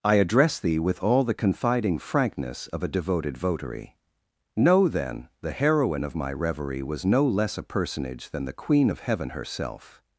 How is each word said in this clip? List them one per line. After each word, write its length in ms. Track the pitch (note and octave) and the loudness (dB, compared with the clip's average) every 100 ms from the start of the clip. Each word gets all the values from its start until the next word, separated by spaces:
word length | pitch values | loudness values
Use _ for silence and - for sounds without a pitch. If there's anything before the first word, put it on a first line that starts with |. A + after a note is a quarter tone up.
I 120 | G#2 | 4
address 440 | G#2+ F#2 A2+ D#3 - | 4 6 4 4 2
thee 200 | E2+ D#2+ | 0 2
with 240 | E2+ F2+ | 0 0
all 200 | G2+ B2+ | 2 2
the 120 | A#2 | 2
confiding 640 | G#2+ G#2+ F2 A#2+ B2 G#2+ D#2+ | 0 0 2 0 0 0 -2
frankness 680 | - D3 B2+ - B1 B1 - | -2 0 0 -2 -8 -8 -8
of 140 | E2 | -6
a 60 | E2 | -2
devoted 500 | F2 E2 F2 C#2+ B1+ | -2 0 -2 -2 -2
votary. 580 | F2+ E2 C2+ A1 G#1+ _ _ _ _ _ _ - | -2 -2 -4 -8 -12 _ _ _ _ _ _ 2
Know, 300 | D3 F#3 F#3 | 4 6 4
then, 420 | F2 C2 A1+ B1 _ | 0 -4 -6 -12 _
the 100 | D#2+ | -8
heroine 520 | - C#3+ D#3 A#2 D2 | -2 0 2 0 -2
of 120 | C#2+ | -4
my 180 | D#2+ C#2 | -4 -4
reverie 480 | C#2 E2 D2 C#2+ C2 | -2 -4 -2 -6 -6
was 240 | C2 D2+ | -6 -2
no 200 | F#2 B2 | 2 4
less 320 | C#3+ G2+ G#2+ - | 2 0 -2 -4
a 60 | |
personage 680 | - G#2 E2+ - C2 B1+ - | -6 -4 -4 -4 -6 -8 -8
than 140 | D2 | -6
the 80 | C2+ | -6
Queen 360 | - - D3 B2+ | -8 2 4 4
of 140 | D#2+ | 2
Heaven 280 | - G2+ C#2 | -4 -4 -4
herself! 720 | C#2 A#1 - C2+ G#1+ - - _ | -8 -8 -6 -8 -8 -18 -20 _